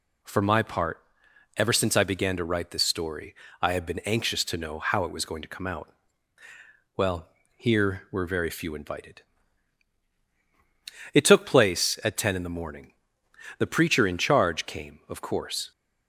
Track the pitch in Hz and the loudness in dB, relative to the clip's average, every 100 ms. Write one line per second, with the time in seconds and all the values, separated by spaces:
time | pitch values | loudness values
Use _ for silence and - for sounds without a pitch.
0 | _ _ - 107 101 110 107 - 82 - | _ _ -2 0 4 2 2 -2 -4 -6
1 | _ _ _ _ _ - 110 - 113 110 | _ _ _ _ _ 0 2 2 2 2
2 | 95 92 98 92 85 87 82 - - - | 2 0 -2 -2 -2 -4 -4 -4 -2 -2
3 | 82 78 - - - - 87 90 85 85 | -6 -8 -14 -20 -20 -4 0 0 -2 -6
4 | 101 113 - 104 - 87 80 78 - 107 | -2 -2 0 -4 -4 -4 -6 -6 -2 -2
5 | 85 82 - 80 76 - 90 82 - _ | -2 -6 -8 -8 -10 -8 -6 -6 -10 _
6 | _ _ _ _ - - - _ _ - | _ _ _ _ -20 -20 -20 _ _ -2
7 | 95 87 - _ _ _ 120 110 101 92 | 0 0 -10 _ _ _ 2 4 2 0
8 | - 101 90 92 82 - 85 76 73 76 | -6 -6 -2 -2 -4 -6 -8 -8 -10 -12
9 | - - _ _ _ _ _ _ _ _ | -12 -20 _ _ _ _ _ _ _ _
10 | _ _ _ _ _ _ _ _ - - | _ _ _ _ _ _ _ _ -20 -18
11 | - 147 - 202 - 139 104 85 - - | 0 2 6 6 8 6 6 2 -2 -2
12 | 113 - 110 95 87 85 82 71 - _ | -4 -2 -2 -2 -6 -8 -8 -12 -20 _
13 | _ _ _ - - - - - 165 - | _ _ _ -20 -20 -4 -2 2 2 4
14 | 98 87 - 143 90 80 - 82 73 73 | 2 2 4 4 4 0 -8 -12 -14 -18
15 | - - - 95 - - - _ _ _ | -14 -12 -4 -4 -4 -8 -10 _ _ _